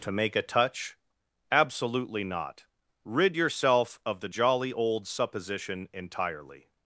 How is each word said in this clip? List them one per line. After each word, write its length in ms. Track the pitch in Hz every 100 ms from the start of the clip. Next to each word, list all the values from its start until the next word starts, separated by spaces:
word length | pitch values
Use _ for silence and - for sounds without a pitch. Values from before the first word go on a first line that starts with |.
"To 100 | -
make 240 | 98 110
a 60 | 104
touch? 560 | - 123 127 - - - _ _ _ _ _
Absolutely 720 | 143 151 - 120 123 123 107
not! 420 | 95 90 71 - _ _ _ _
Rid 320 | - 123 190
yourself 640 | 160 165 - 135 123 117 -
of 160 | 113 95
the 80 | 98
jolly 460 | 104 120 131 131
old 340 | 117 113 110 98
supposition 800 | - 120 104 92 101 - 92 90
entirely. 760 | 95 90 - 90 76 69 69 _ _